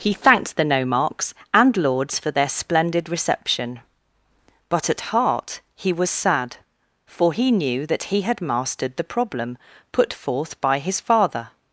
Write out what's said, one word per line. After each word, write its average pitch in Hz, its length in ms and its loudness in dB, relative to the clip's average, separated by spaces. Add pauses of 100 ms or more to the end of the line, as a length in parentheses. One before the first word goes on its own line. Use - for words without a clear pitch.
He 208 120 0
thanked - 420 2
the - 80 0
nomarchs 135 720 0 (180)
and 233 240 6
lords 139 400 0
for - 140 -4
their 139 180 0
splendid 165 580 -2
reception, 127 760 -4 (840)
but 165 220 0
at - 240 -4
heart 214 480 0 (140)
he 185 180 -2
was 175 160 0
sad, 135 480 -2 (480)
for 170 280 0
he 247 200 0
knew 143 340 2
that 156 200 -2
he 202 160 0
had 214 200 -4
mastered 131 540 -4
the 170 80 -4
problem 123 540 -4 (340)
put - 220 2
forth - 480 -6
by 135 180 2
his 170 220 -4
father. 165 480 2 (240)